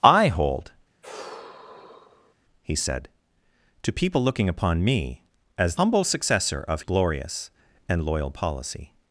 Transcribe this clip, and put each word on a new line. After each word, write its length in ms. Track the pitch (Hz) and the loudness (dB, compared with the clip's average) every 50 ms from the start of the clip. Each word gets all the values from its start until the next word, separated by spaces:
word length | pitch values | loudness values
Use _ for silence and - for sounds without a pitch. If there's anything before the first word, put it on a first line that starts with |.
| - | 10
I 260 | 127 165 208 220 156 | 8 8 8 4 4
hold," 420 | 87 85 76 69 67 - - - - _ _ _ _ _ - - - - - - - - - - - - - - - - - - - - - - _ _ _ _ _ _ _ _ _ _ _ | 2 2 0 0 0 -4 -8 -12 -20 _ _ _ _ _ -18 -16 -16 -14 -14 -14 -16 -16 -18 -18 -20 -20 -20 -20 -20 -20 -20 -20 -20 -20 -20 -20 _ _ _ _ _ _ _ _ _ _ _
he 120 | - 78 | -6 -4
said, 320 | - - - 65 64 65 - _ _ _ _ _ _ _ _ _ _ _ _ _ _ - | -4 -2 -4 -4 -6 -8 -12 _ _ _ _ _ _ _ _ _ _ _ _ _ _ -4
"to 100 | - - | -4 0
people 300 | - 175 185 - 135 123 | 0 -2 2 2 2 2
looking 260 | 131 127 - 104 95 | 2 0 2 0 0
upon 340 | 85 - - 90 82 85 90 | 0 0 0 0 2 2 2
me 380 | 117 139 107 71 62 64 - _ _ _ _ _ _ _ - | 2 0 0 -2 -6 -10 -14 _ _ _ _ _ _ _ -2
as 180 | 90 87 - - | 0 0 2 2
humble 240 | 185 226 226 202 185 | 2 4 4 2 2
successor 580 | - - - - - 123 101 - - - 69 - | 0 -2 -4 0 0 0 0 0 -2 -4 -6 -4
of 140 | - 82 78 | -4 -6 -6
glorious 680 | - - 92 95 92 85 78 69 65 - - - - - _ _ _ _ _ _ _ | -4 0 0 2 2 2 0 -4 -6 -8 -10 -12 -12 -14 _ _ _ _ _ _ _
and 160 | - 90 85 78 | -2 -2 0 0
loyal 280 | 78 78 78 71 71 | 0 0 0 -2 -4
policy." 600 | 71 - 87 85 73 65 - - - - 73 - _ _ _ _ | -4 -4 -4 -4 -4 -4 -10 -12 -12 -12 -14 -16 _ _ _ _